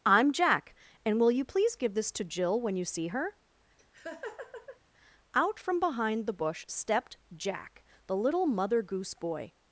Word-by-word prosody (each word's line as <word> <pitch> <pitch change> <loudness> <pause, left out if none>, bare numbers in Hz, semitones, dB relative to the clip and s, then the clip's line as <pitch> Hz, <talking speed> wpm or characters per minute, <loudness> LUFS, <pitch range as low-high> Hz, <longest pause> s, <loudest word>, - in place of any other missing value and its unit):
"I'm 230 +9 +8
Jack, 350 +5 +3 0.3
and 220 0 +2
will 235 0 +7
you 260 +3 +1
please 420 - +1
give 235 -5 -2
this 220 -1 -1
to 215 - -4
Jill 180 +6 0
when 210 -5 -2
you 180 - -2
see 165 0 -3
her?" 310 - -3 2.0
Out 430 - +3
from 365 -1 -1
behind 225 - 0
the 230 - -1
bush 160 -1 -4
stepped 225 +3 -2 0.2
Jack, 185 +3 -7 0.2
the 190 - -2
little 290 - +2
Mother 230 - +2
Goose 190 0 -6
boy. 165 -3 -6
220 Hz, 160 wpm, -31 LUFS, 190-270 Hz, 2.0 s, I'm